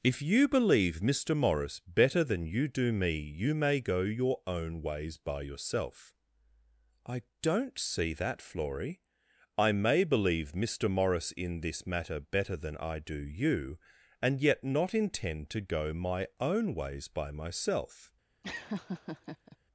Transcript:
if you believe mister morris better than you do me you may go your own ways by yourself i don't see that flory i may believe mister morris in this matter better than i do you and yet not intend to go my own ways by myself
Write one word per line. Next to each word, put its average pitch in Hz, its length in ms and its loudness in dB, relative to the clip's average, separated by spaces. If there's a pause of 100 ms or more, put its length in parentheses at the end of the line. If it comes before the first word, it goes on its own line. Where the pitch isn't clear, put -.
if 127 160 4
you 214 280 4
believe 110 560 4
mister 135 320 2
morris 82 460 2
better 131 420 4
than 92 240 0
you 110 200 0
do 127 240 0
me 90 280 2
you 78 340 -2
may 143 260 0
go 92 220 0
your 117 460 0
own 82 340 -4
ways 78 360 -6
by 71 260 -6
yourself 69 720 -6 (880)
i 123 160 -6 (220)
don't 214 340 2
see 82 380 -2
that 107 260 -4
flory 78 600 -4 (560)
i 107 140 6
may 113 300 4
believe 87 520 2
mister 107 340 -2
morris 92 440 2
in 87 280 -4
this 80 240 -6
matter 85 340 -4
better 98 360 -2
than 76 220 -8
i 80 200 -6
do 76 220 -8
you 76 600 -2 (440)
and 131 180 0
yet 143 220 2
not 139 320 0
intend 85 560 -2
to 110 100 -2
go 78 320 -2
my 90 360 -2 (100)
own 180 340 -2
ways 69 340 -6
by 73 220 -6
myself 80 840 -6 (1600)